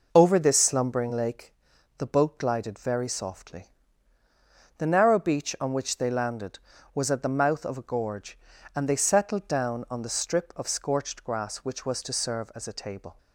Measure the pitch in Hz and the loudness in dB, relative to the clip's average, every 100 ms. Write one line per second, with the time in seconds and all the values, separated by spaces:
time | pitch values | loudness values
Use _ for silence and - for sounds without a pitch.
0 | _ 170 175 190 151 127 - 135 127 123 | _ 8 8 6 6 4 4 2 0 -2
1 | 120 120 117 - - _ _ _ _ _ | -2 -2 -2 -4 -20 _ _ _ _ _
2 | 139 143 151 _ 127 117 110 101 127 123 | 0 2 2 _ -2 -2 -4 -6 -2 -2
3 | 123 - 95 92 - 85 - _ _ _ | -2 -6 -8 -10 -16 -18 -18 _ _ _
4 | _ _ _ _ _ _ _ _ 156 175 | _ _ _ _ _ _ _ _ 0 4
5 | 226 214 170 147 - - 135 135 127 - | 6 4 2 -2 -4 -6 -4 -4 -4 -4
6 | 123 123 120 117 98 - _ - - 143 | -2 0 -2 -4 -10 -12 _ -20 -10 -4
7 | 135 131 131 135 143 156 - 131 - 123 | -2 0 -2 2 2 0 -6 -10 -4 -4
8 | 110 104 - - _ - - - 139 143 | -4 -6 -12 -20 _ -20 -10 -4 -2 0
9 | - 196 202 202 - 139 123 120 - 123 | 4 2 2 -6 -2 -2 -2 -4 -8 -8
10 | 113 - - 170 170 - 127 - - 143 | -6 -6 -2 -2 -4 -10 -8 -6 -2 -4
11 | - - - 113 104 - 131 - 131 123 | -4 -12 -6 -6 -6 -8 -8 -6 -6 -6
12 | - 120 - 113 110 113 113 - 104 98 | -6 -6 -4 -4 -6 -12 -12 -10 -10 -12
13 | 92 - _ | -14 -20 _